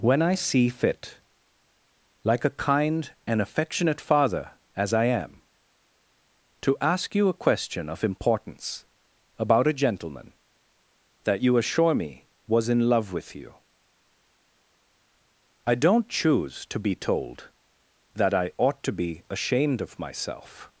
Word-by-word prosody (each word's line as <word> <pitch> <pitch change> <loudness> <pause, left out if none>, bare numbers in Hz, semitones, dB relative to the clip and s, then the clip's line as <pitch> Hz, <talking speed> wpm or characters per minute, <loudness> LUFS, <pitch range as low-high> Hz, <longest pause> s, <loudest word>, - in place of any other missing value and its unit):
When 130 +7 +4
I 175 +2 +3
see 130 -9 +3
fit, 125 0 -3 1.0
like 115 +2 +2
a 140 -1 0
kind 150 +2 +1 0.2
and 115 -1 +1
affectionate 155 - -1
father 145 -5 +2 0.3
as 100 +3 0
I 115 +1 +4
am, 120 -4 -2 1.2
to 135 - +2
ask 180 +3 0
you 205 -1 +4
a 180 - -3
question - - 0
of 80 +6 -9
importance 95 -4 -2 0.5
about 115 +4 +4
a 155 -1 +2
gentleman 90 - -3 0.9
that 100 -1 0
you 125 -1 +5
assure 165 +8 +3
me 70 - -5 0.2
was 115 0 +2
in 120 0 +3
love 110 -6 +2
with 85 - -7
you, - - -15 2.1
I 120 - +4
don't 200 - +4
choose 155 - 0
to - - -3
be 105 -3 -1
told - - -4 0.7
that - - +2
I - - 0
ought - - +1
to - - -2
be 85 -1 -5
ashamed 130 +6 0
of - - -9
myself. - - -8
120 Hz, 135 wpm, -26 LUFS, 105-150 Hz, 2.1 s, you